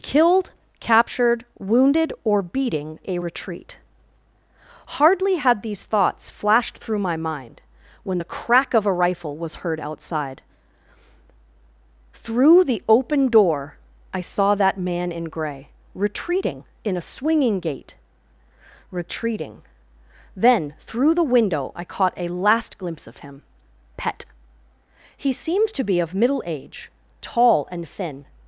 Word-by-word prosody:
Killed, 345 +6 +3 0.3
captured, 235 +1 +3
wounded 265 +10 +3
or 210 -3 +2
beating 170 - -4
a 180 -2 -2
retreat? 175 -1 -8 1.1
Hardly 375 +5 +3
had 245 -8 +2
these 210 -2 -4
thoughts 210 -2 0
flashed 220 +3 +1
through 215 -2 -3
my 175 -4 -1
mind 155 -7 -7 0.4
when 185 -2 -3
the 170 - -3
crack 250 +7 +2
of 215 -2 +3
a 195 - +3
rifle 175 -4 -1
was 165 0 -6
heard 160 -3 -4
outside; 150 -3 -5 1.7
through 285 +11 +5
the 235 - -2
open 265 +4 +4
door 165 - +3 0.3
I 190 - -3
saw 200 +3 +2
that 195 -1 +2
man 180 -1 -3
in 170 0 -6
gray 150 -3 -7 0.2
retreating 275 - -2 0.2
in 200 -4 -1
a 175 - -4
swinging 270 - +1
gait; 160 -6 -7 0.9
retreating 180 +1 -5 0.7
then 195 -9 +3
through 275 +8 +1
the 340 0 +2
window 215 - +1
I 175 - -7
caught 185 +1 -1
a 175 -1 -4
last 210 +6 +1
glimpse 170 -4 -7
of - - -16
him; 140 0 -15 0.5
pet - - -4 0.9
he 275 - -1
seemed 380 - +1
to 275 -11 -3
be 190 -4 +1
of 170 +1 -3
middle 245 +8 +2
age, 155 -5 -8 0.3
tall 235 - +3
and 170 -2 -7
thin. 145 -6 -8
200 Hz, 130 wpm, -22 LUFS, 170-245 Hz, 1.7 s, through